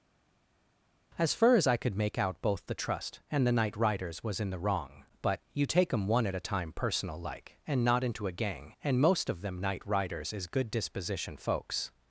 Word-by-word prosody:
As 165 -2 +3
fur 235 +2 +8
as 180 - +5
I 125 -2 +5
could 100 - -2
make 105 0 -1
out 95 -3 0
both 100 -4 0
the - - -3
trust - - -4
and 145 -4 +2
the 125 - +4
night 110 -3 +2
riders 100 -6 0
was 105 -4 -2
in 105 -3 -1
the 95 -1 -5
wrong. 80 -8 -2 0.2
But, - - +1
you 145 0 +2
take 175 +3 +3
'em 100 -6 +1
one 115 +2 +3
at 95 - -1
a 95 - -2
time, 90 -2 -3
personal 80 +1 -2
like, 85 - -9
and 135 -5 +1
not 120 +1 +4
into 110 -5 -2
a - - -2
gang, 90 -5 -5
and 130 -3 +2
most 170 +6 +4
of 85 - -2
them 95 -3 -5
night 95 -1 -2
riders 100 -2 -1
is 95 -4 -5
good 130 +3 -1
disposition 100 -10 -3
folks. - - -2
105 Hz, 215 wpm, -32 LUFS, 95-125 Hz, 0.2 s, fur